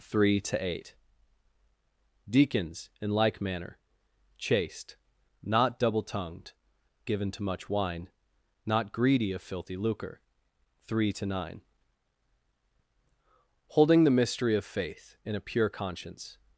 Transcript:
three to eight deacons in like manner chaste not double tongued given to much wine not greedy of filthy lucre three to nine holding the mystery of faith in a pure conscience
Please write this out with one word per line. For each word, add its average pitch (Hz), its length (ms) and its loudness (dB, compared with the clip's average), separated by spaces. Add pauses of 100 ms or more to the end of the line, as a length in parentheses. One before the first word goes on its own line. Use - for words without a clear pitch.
three 101 400 2
to - 200 -4
eight 87 340 -6 (1300)
deacons 101 640 0 (120)
in 104 100 -4
like 107 280 2
manner 92 380 -6 (580)
chaste - 640 -2 (460)
not 117 340 2
double 110 240 2
tongued 92 520 -10 (500)
given 101 280 -2
to - 100 -10
much 95 260 -6
wine 92 400 -2 (560)
not 110 280 -2
greedy 120 400 2
of 92 100 -6
filthy 92 340 -8
lucre 101 460 -4 (640)
three 110 280 0
to - 120 -6
nine 92 360 -6 (2000)
holding 160 340 6
the 143 80 6
mystery 120 420 2
of 101 100 0
faith - 600 -8
in 107 100 -6
a 101 60 -4
pure 110 300 0
conscience - 680 -10 (220)